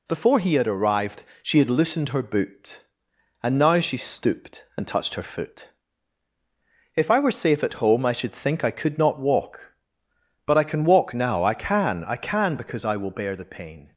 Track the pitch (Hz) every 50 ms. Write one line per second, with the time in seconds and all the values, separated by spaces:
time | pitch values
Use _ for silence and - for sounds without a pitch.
0 | _ - 160 - - 233 277 233 175 185 156 135 120 110 101 95 104 107 104 104
1 | 104 101 - - - - - _ _ - - 151 135 113 123 135 165 160 - 165
2 | 151 131 127 139 120 - - 101 98 - - _ - - - - _ _ _ _
3 | _ _ _ _ _ _ _ _ - 123 131 139 147 156 170 175 165 - - 120
4 | - - - - - 120 87 - - - - - - _ _ - - - - -
5 | - - - - 87 - - - 73 - _ - - - _ _ _ _ _ _
6 | _ _ _ _ _ _ _ _ _ _ _ _ _ _ _ _ _ _ _ -
7 | 233 - 233 269 285 262 - - - 165 151 147 - 117 - - 117 107 110 120
8 | 131 123 117 - - 113 - - - 139 156 160 - 117 - - - 156 147 156
9 | 156 151 - 139 131 139 135 104 - - - - - - _ _ _ _ _ _
10 | _ _ _ _ _ _ _ _ _ - 147 151 147 - - 151 151 165 185 180
11 | - - - 120 123 123 107 87 87 101 117 - - - 202 208 190 131 92 101
12 | - 98 117 123 - - - 214 208 185 151 - - - - 113 117 110 107 104
13 | 98 98 92 - 104 98 98 90 90 _ - - 90 80 80 80 71 71 _